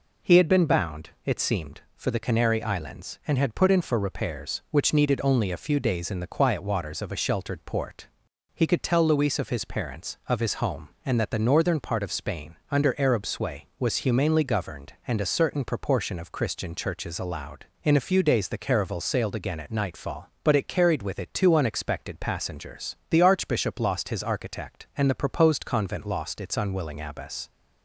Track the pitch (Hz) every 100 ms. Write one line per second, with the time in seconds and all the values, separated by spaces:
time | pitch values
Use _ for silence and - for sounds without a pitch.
0 | _ _ - 175 165 185 160 160 82 76
1 | - _ - 127 - 104 78 - _ _
2 | - 110 - 113 117 113 110 95 76 -
3 | - - - 131 135 - 190 190 - 113
4 | 98 - 98 73 73 - _ 147 - 151
5 | 143 139 139 131 101 87 - 147 113 87
6 | 85 95 87 - 135 92 95 98 78 -
7 | 92 98 - 104 - 90 - 101 71 -
8 | - _ _ _ _ _ 165 165 - 170
9 | 160 147 147 - 127 120 - 127 76 82
10 | - - - 113 117 - 104 78 73 _
11 | 143 120 107 110 113 147 170 160 - 113
12 | 98 - - 85 80 - _ 143 139 120
13 | 135 117 - - 95 71 _ _ 120 -
14 | 131 120 151 156 135 107 82 71 71 -
15 | - 110 101 - 160 147 127 120 - 127
16 | - 90 82 - 123 - 85 82 104 87
17 | 90 82 90 82 71 69 - _ 151 143
18 | - 185 151 117 - 110 - 120 90 90
19 | - 135 110 104 90 82 73 110 98 -
20 | - 73 - _ - 143 - - 175 147
21 | 101 90 92 - 185 160 123 - - 95
22 | - 82 - 92 - 73 - - - -
23 | _ 160 180 190 - 117 113 - 110 92
24 | - 104 107 107 98 - 76 _ - -
25 | 139 127 135 - 160 151 - 117 98 90
26 | 101 90 76 - 98 - 104 95 80 73
27 | 76 73 71 - - _ _ _